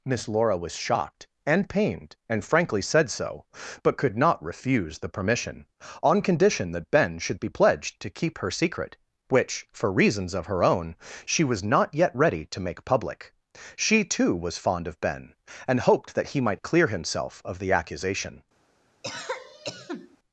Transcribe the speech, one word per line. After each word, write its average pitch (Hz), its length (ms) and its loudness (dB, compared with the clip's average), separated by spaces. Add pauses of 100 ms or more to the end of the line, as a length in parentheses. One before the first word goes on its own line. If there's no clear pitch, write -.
Miss 127 240 -2
Laura 110 300 2
was 85 160 -6
shocked - 540 -2 (180)
and 180 240 2
pained, 160 460 -2 (120)
and 110 160 -2
frankly 156 380 2
said 151 300 2
so, - 340 -8 (380)
but 147 160 2
could 107 180 0
not 147 260 2
refuse 87 540 -2
the - 160 -10
permission, 92 540 -2 (340)
on 170 220 4
condition 170 480 2
that 85 180 -6
Ben 95 300 4
should 95 200 -6
be 107 140 -6
pledged 165 460 2
to - 100 -10
keep - 300 -6
her 107 100 -4
secret, - 480 -4 (320)
which, - 420 2
for 107 200 -2
reasons 101 420 2
of 87 140 -4
her 92 160 2
own, 87 320 2 (280)
she - 200 0
was 120 200 0
not 151 300 2
yet 160 200 2
ready 120 320 2
to - 160 -10
make 87 240 -6
public. 101 480 -2 (420)
She, 220 300 2
too, 233 280 0
was 85 240 -4
fond 87 300 -2
of - 140 -10
Ben, 71 340 -4 (320)
and 127 140 2
hoped - 320 2
that - 160 -2
he 143 100 -2
might 104 220 0
clear 165 260 4
himself 82 560 -6
of 95 140 -8
the 95 160 2
accusation. 87 680 -2 (1900)